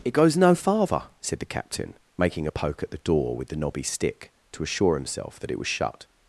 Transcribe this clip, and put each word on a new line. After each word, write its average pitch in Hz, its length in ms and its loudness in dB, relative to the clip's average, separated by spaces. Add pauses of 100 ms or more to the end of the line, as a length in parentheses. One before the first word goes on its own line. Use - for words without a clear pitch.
"It 123 100 -2
goes 151 220 6
no 175 200 8
farther?" 196 480 0 (180)
said - 180 -4
the - 60 -4
Captain, - 500 -8 (220)
making 85 300 0
a 76 40 0
poke - 320 -4
at - 100 -6
the 76 60 -10
door 67 380 0
with 64 140 -8
the 78 60 -8
knobby 73 280 -4
stick - 480 -6 (200)
to - 120 -8
assure 85 320 2
himself - 440 -10
that - 120 -10
it 62 60 -6
was - 100 -8
shut. - 380 -4 (240)